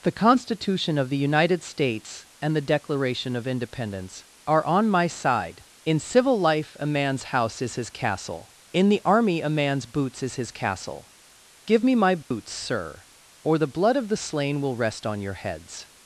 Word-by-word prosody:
The 175 +2 -1
constitution 220 - +3
of 135 -1 0
the 140 0 0
United 160 +5 +3
States 125 -9 -4 0.2
and 150 +2 0
the 150 0 -1
Declaration 135 -4 -1
of 120 - -5
Independence, 110 -7 -7 0.2
are 155 +1 +4
on 190 +8 +3
my 175 -3 +4
side. 170 - -1 0.2
In 160 -1 +2
civil 250 - +3
life 155 -3 +1
a 145 - -4
man's 140 -3 -1
house 115 -2 -1
is 125 -4 -4
his 120 -5 -6
castle. - - -5 0.2
In 185 +4 +5
the 205 -1 +4
army 190 -3 +4
a 150 - -2
man's 140 -4 0
boots 130 +1 -4
is 125 -3 -5
his 120 -5 -5
castle. - - -6 0.6
Give 230 +2 +4
me 260 0 +5
my 190 -6 +5
boots, 130 - -8
sir, - - -6 0.4
or 160 +1 +3
the 155 - +2
blood 195 - +2
of 275 -6 -1
the 215 +1 -1
slain 145 -4 -2
will 140 -2 -2
rest 115 -2 -3
on 105 -2 -4
your 100 -1 -7
heads." - - -10
150 Hz, 185 wpm, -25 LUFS, 125-185 Hz, 0.6 s, In